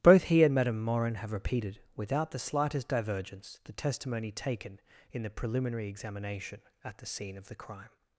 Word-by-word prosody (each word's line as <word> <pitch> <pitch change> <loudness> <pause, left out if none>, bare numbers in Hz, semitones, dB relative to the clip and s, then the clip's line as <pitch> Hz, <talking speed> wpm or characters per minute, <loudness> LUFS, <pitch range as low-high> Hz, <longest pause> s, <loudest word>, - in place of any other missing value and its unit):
Both 180 +1 +12
he 165 -1 +6
and 150 -3 +8
Madame 125 -4 +2
Morin 115 0 +1
have 110 0 -7
repeated 110 0 -3
without 145 +9 -1
the 130 - -5
slightest 145 0 0
divergence 100 -5 -4
the - - -13
testimony 120 -6 -3
taken 100 -4 -5 0.3
in 120 -3 -5
the 110 - -5
preliminary 115 0 -2
examination 100 -1 -7 0.2
at - - -10
the - - -15
scene 100 -1 -6
of 95 0 -15
the - - -11
crime. - - -13
115 Hz, 175 wpm, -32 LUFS, 100-130 Hz, 0.3 s, Both